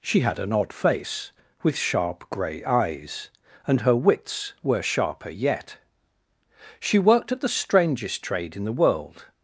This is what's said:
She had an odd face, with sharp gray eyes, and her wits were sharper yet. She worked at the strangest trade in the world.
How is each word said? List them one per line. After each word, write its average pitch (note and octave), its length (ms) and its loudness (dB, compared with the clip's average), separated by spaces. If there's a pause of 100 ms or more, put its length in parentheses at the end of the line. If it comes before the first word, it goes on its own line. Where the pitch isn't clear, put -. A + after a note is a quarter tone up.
She - 180 2
had A#2+ 180 0
an G2 120 -4
odd G#2 220 0
face, - 580 -2 (300)
with D3+ 160 0
sharp - 540 -4
gray F2 320 -4
eyes, E2+ 680 -2 (380)
and C3 140 2
her A#2+ 140 4
wits - 580 0 (100)
were B2 180 0
sharper - 480 -4
yet. G#2 480 -4 (1000)
She - 180 2
worked A3 340 4
at B3+ 120 -4
the C4+ 80 -2
strangest D3+ 720 2
trade E2+ 340 -6
in G2+ 80 -6
the A2 80 -2
world. G#2 540 0 (180)